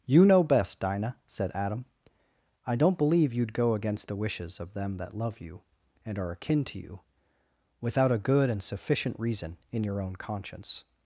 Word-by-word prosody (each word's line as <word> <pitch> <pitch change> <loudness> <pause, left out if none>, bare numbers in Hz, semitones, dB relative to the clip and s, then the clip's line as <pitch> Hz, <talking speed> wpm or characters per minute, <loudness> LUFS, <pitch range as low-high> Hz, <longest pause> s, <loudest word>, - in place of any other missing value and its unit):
"You 160 +8 +9
know 190 -2 +9
best, 135 - +3
Dinah," 100 +5 -2
said - - -3
Adam. 100 +6 -3 0.8
"I 120 - 0
don't 170 +8 +4
believe 150 -3 +4
you'd 120 -2 -1
go 120 -1 +2
against 105 0 -2
the 105 - -5
wishes 95 -4 -5
of 85 +3 -10
them 100 -1 -5
that 90 +2 -9
love 115 0 -4
you, 85 -1 -14 0.4
and 105 -2 -6
are 90 -3 -4
akin 145 - 0
to 100 - -9
you, 95 0 -14 0.8
without 130 +2 +2
a 120 - +3
good 135 +5 +3
and 105 -4 -2
sufficient 85 - -2
reason 105 -8 -3
in 115 -2 -2
your 100 -1 -3
own 95 -1 -6
conscience. 100 0 -6
110 Hz, 185 wpm, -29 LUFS, 100-125 Hz, 0.8 s, You